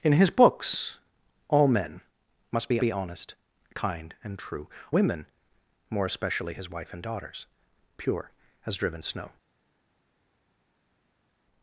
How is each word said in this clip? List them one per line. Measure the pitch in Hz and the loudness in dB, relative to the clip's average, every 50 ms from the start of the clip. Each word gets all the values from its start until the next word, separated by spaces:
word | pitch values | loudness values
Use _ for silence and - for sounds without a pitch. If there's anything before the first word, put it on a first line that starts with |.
| - | 4
In | 156 143 | 4 6
his | 151 196 214 | 6 6 6
books | - - 247 190 - - - - - - - - - _ _ _ _ _ _ _ _ _ _ | 8 8 8 8 8 2 -4 -4 -2 -4 -4 -8 -10 _ _ _ _ _ _ _ _ _ _
all | - 147 147 147 | 2 4 6 6
men | 135 120 104 85 76 82 90 _ _ _ _ _ _ _ _ _ _ | 6 4 2 0 -2 -10 -16 _ _ _ _ _ _ _ _ _ _
must | - 117 - | -2 -2 0
be | - 123 113 | 2 2 2
be | 113 117 | 2 2
honest, | 98 98 95 90 90 - - - - _ _ _ _ _ _ _ - | 0 0 -4 -4 -6 -10 -10 -12 -14 _ _ _ _ _ _ _ -8
kind, | - - 98 87 85 80 80 - _ - | -4 -2 -2 -2 -4 -8 -12 -16 _ -10
and | 107 98 92 | -10 -8 -8
true; | - - - 73 76 _ - - - - | -8 -8 -8 -8 -10 _ -18 -20 -8 0
women, | - 185 208 139 87 78 76 _ _ _ _ _ _ _ _ _ _ _ _ _ | 2 2 2 2 0 -2 -8 _ _ _ _ _ _ _ _ _ _ _ _ _
more | 113 101 98 | -2 -2 -2
especially | 92 - - - 92 - - 92 85 82 | -2 -2 -4 -4 -4 -4 -4 -4 -6 -8
his | - 92 85 | -10 -10 -10
wife | 82 85 82 - | -10 -10 -10 -10
and | - 87 | -12 -10
daughters, | 87 110 113 98 78 - - - - _ _ _ _ _ _ _ _ _ _ | -8 -8 -8 -8 -10 -12 -14 -16 -16 _ _ _ _ _ _ _ _ _ _
pure | - - 135 101 85 - - _ _ _ _ _ _ _ | -6 -4 -2 -2 -2 -6 -12 _ _ _ _ _ _ _
as | 110 95 | -8 -4
driven | - 104 87 80 80 80 | -2 -2 -4 -4 -4 -8
snow. | - - 95 - - _ _ _ _ _ _ _ _ _ _ _ _ _ _ _ _ _ _ _ _ _ _ _ _ _ _ _ _ _ _ _ _ _ _ _ _ _ _ _ _ _ _ _ _ _ _ | -8 -8 -8 -10 -12 _ _ _ _ _ _ _ _ _ _ _ _ _ _ _ _ _ _ _ _ _ _ _ _ _ _ _ _ _ _ _ _ _ _ _ _ _ _ _ _ _ _ _ _ _ _